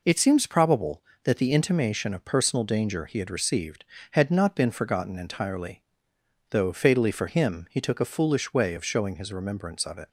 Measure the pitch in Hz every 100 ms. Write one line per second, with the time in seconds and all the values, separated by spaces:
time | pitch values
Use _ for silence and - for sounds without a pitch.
0 | - 165 262 294 - - 160 131 76 -
1 | _ _ - 123 127 147 - 175 113 104
2 | 107 101 - 135 - 127 107 107 107 90
3 | 78 110 92 87 - 117 80 - - -
4 | - - 143 175 196 - 123 - 113 92
5 | 92 92 87 - 98 95 87 90 _ _
6 | _ _ _ _ _ 110 92 - 143 127
7 | 113 - 92 165 135 85 85 135 - 123
8 | 131 - 156 139 - 135 95 82 - 120
9 | 101 85 95 95 98 101 87 80 - 92
10 | 80